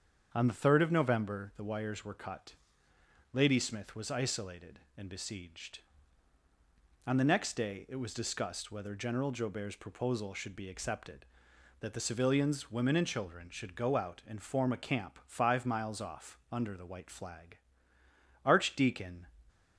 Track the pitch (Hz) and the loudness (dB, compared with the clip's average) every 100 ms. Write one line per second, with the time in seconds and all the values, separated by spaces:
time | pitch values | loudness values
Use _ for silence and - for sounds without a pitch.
0 | _ _ _ 120 120 110 139 151 165 170 | _ _ _ 2 2 4 8 8 8 4
1 | 131 117 104 101 101 - 104 107 107 104 | 4 4 2 -4 -8 -10 -4 -4 -4 -6
2 | 104 95 - 92 - - _ _ _ _ | -8 -10 -8 -10 -12 -20 _ _ _ _
3 | _ _ _ 123 143 127 - 110 - 110 | _ _ _ 4 6 6 2 -6 -10 -10
4 | 107 127 127 - 95 87 85 - _ - | -4 -2 0 -2 -6 -10 -16 -20 _ -12
5 | 101 92 - 101 87 82 - - _ - | -10 -8 -8 -8 -10 -14 -16 -16 _ -20
6 | _ _ _ _ _ _ _ _ _ _ | _ _ _ _ _ _ _ _ _ _
7 | - 131 135 196 - - 107 98 - 131 | 0 4 6 4 2 -2 -2 -4 -8 -6
8 | 117 - 113 - 101 - - 107 101 101 | -6 -4 -4 -2 -4 -4 -10 -10 -8 -6
9 | 120 120 139 117 113 104 101 - 107 - | -2 -2 -2 -2 -4 -4 -8 -8 -14 -2
10 | 123 120 101 95 104 95 95 87 - 107 | 0 0 -2 -8 -8 -8 -10 -6 -4 -4
11 | - 71 - - - - - _ 110 113 | -6 -16 -20 -20 -20 -20 -20 _ -8 -4
12 | - 117 127 139 143 143 - 113 123 160 | -4 2 6 6 4 0 -4 0 4 4
13 | 170 120 92 85 85 - 98 85 120 135 | 2 -2 -4 -10 -12 -10 -10 -2 2 2
14 | 90 87 - 107 - 135 127 117 - 131 | 0 -8 -12 -12 -2 2 2 0 0 -2
15 | 92 - - - 120 123 120 113 110 101 | -2 -14 -16 2 4 4 2 -2 -2 -6
16 | 98 78 - - _ 120 110 92 90 90 | -8 -10 -16 -20 _ -4 -4 -6 -10 -12
17 | 87 - 92 82 85 - _ _ _ _ | -12 -12 -12 -12 -18 -20 _ _ _ _
18 | _ _ _ _ 135 185 - - 131 - | _ _ _ _ 6 6 6 4 2 2
19 | 92 87 90 - - _ _ | -10 -12 -16 -20 -20 _ _